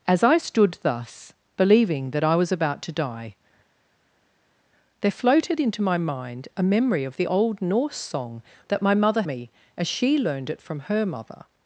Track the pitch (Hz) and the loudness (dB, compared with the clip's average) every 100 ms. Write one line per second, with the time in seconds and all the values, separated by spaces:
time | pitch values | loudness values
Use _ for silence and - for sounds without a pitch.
0 | - 185 240 330 - 233 202 - 156 120 | 2 4 4 2 2 2 2 2 -2 -2
1 | 117 - - _ _ - 190 220 214 143 | -8 -16 -20 _ _ 0 4 6 4 -2
2 | 131 147 156 170 175 175 156 143 - 156 | -2 0 2 2 2 0 -2 -2 -8 -6
3 | 139 113 117 - _ _ _ _ _ _ | -6 -6 -12 -14 _ _ _ _ _ _
4 | _ _ _ _ _ _ _ _ _ _ | _ _ _ _ _ _ _ _ _ _
5 | 202 - 254 302 - 311 262 208 202 175 | -2 2 4 4 2 -2 -2 0 -2 0
6 | 165 131 127 120 135 - 185 202 262 170 | -2 -4 -8 -12 -10 -2 2 2 2 0
7 | 135 131 180 185 226 208 180 208 285 - | -4 -4 -2 0 0 -2 0 0 -2 -6
8 | - 143 123 117 - - - 202 202 202 | -8 -8 -8 -12 -16 -20 -6 0 2 4
9 | 208 220 180 127 117 _ _ - 175 - | 2 0 -4 -6 -10 _ _ -6 -6 0
10 | 247 294 196 135 135 - - 151 135 214 | 0 2 0 -4 -6 -10 -10 -10 -2 -2
11 | 208 127 110 - - _ | -2 -6 -12 -18 -20 _